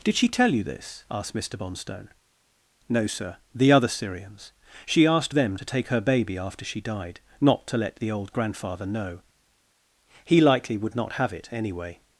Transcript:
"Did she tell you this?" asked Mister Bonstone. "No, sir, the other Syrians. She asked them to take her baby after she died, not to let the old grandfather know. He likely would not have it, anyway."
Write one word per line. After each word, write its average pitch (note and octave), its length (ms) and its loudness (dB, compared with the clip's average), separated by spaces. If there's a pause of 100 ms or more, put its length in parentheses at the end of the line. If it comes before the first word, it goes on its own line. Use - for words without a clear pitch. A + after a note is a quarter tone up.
"Did G#3+ 120 2
she B3 120 2
tell A#3+ 240 2
you A2 120 2
this?" - 480 -10
asked G#2 240 -6
Mister G#2 220 -6
Bonstone. F#2+ 520 -10 (800)
"No, A#2 180 2
sir, F#2 300 -6 (180)
the C3 160 4
other B2+ 200 8
Syrians. G2 640 -10 (320)
She D#3+ 200 6
asked D#3+ 300 0
them A2 240 0
to - 80 -12
take B2+ 240 -4
her A#2 140 0
baby G2+ 360 0
after F#2+ 280 -8
she - 160 -8
died, G2 400 -8 (180)
not - 280 4
to B2 100 -4
let A2 220 -4
the A2 120 -4
old G2+ 220 -6
grandfather G2+ 520 -4
know. G2 360 -6 (1040)
He E3+ 160 6
likely C3 340 4
would G#2+ 200 -4
not A#2 180 -4
have B2+ 180 0
it, - 180 -12
anyway." F2 520 -6 (180)